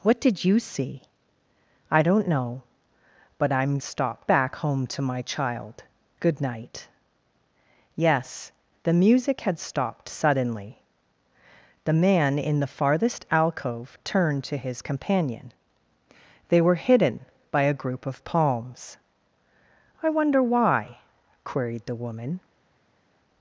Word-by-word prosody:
"What 230 Hz, +4 st, +4 dB
did 240 Hz, -, +2 dB
you 195 Hz, +5 st, +5 dB
see?" 140 Hz, -, -7 dB, 0.9 s
"I 155 Hz, +1 st, +7 dB
don't 190 Hz, +5 st, +3 dB
know, 130 Hz, -5 st, -2 dB, 0.7 s
but 145 Hz, -2 st, +1 dB
I'm 135 Hz, +1 st, +1 dB
stopped -, -, -4 dB
back 130 Hz, -1 st, +3 dB
home 140 Hz, -4 st, -2 dB
to 140 Hz, -, -6 dB
my 125 Hz, -2 st, -2 dB
child. 120 Hz, -4 st, -5 dB, 0.4 s
Good 165 Hz, -4 st, +1 dB
night." 120 Hz, -4 st, -7 dB, 1.1 s
Yes, 155 Hz, -6 st, 0 dB, 0.3 s
the 165 Hz, -, +2 dB
music 245 Hz, +9 st, +4 dB
had 190 Hz, -7 st, -2 dB
stopped -, -, -5 dB
suddenly. 120 Hz, -9 st, -1 dB, 1.0 s
The 155 Hz, -, +1 dB
man 160 Hz, -4 st, +4 dB
in 145 Hz, +1 st, 0 dB
the 140 Hz, -2 st, -3 dB
farthest 155 Hz, +12 st, +1 dB
alcove 140 Hz, -7 st, -1 dB
turned 155 Hz, -9 st, +1 dB
to 145 Hz, -, -5 dB
his 125 Hz, -3 st, -7 dB
companion. 140 Hz, -, -3 dB, 1.0 s
They 170 Hz, -1 st, +6 dB
were 175 Hz, 0 st, +4 dB
hidden 250 Hz, -, +3 dB, 0.2 s
by 145 Hz, -4 st, +2 dB
a 140 Hz, -1 st, +1 dB
group 130 Hz, +1 st, -6 dB
of 135 Hz, -1 st, -8 dB
palms. 125 Hz, -7 st, -2 dB, 1.0 s
"I 320 Hz, -, +1 dB
wonder 300 Hz, -4 st, +3 dB
why?" 235 Hz, -, +2 dB, 0.5 s
queried 115 Hz, -3 st, -5 dB
the 120 Hz, -, -5 dB
woman. 120 Hz, +8 st, -7 dB
145 Hz, 120 wpm, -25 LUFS, 130-180 Hz, 1.1 s, I